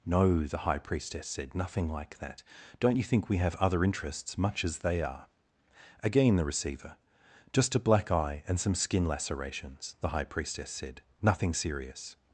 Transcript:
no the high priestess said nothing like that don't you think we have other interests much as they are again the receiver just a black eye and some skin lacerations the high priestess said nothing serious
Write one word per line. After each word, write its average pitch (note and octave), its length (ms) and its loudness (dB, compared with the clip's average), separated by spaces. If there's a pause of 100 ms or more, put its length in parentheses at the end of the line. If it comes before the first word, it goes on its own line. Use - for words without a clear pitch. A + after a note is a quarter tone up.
no F2 400 4
the C#2+ 140 -4
high D2 200 0
priestess - 480 -6
said C#2 260 -8
nothing F2+ 360 -2
like D2+ 300 -8
that - 240 -12 (360)
don't B2 180 2
you C3 60 0
think - 260 2
we G2+ 100 2
have F2 180 2
other F#2 280 4
interests - 540 -2
much G2 260 -2
as E2 140 -2
they E2+ 240 0
are C2+ 260 -8 (760)
again A2 340 6
the E2+ 80 4
receiver C#2+ 520 -4 (560)
just B2+ 220 2
a A#2+ 60 4
black A2 300 4
eye D2+ 360 0
and F#2 140 0
some G2 140 0
skin F2+ 320 0
lacerations C#2+ 920 -6
the - 100 -2
high D2 140 -2
priestess - 460 -8
said - 320 -12 (180)
nothing G2 320 2
serious C#2 640 -6 (180)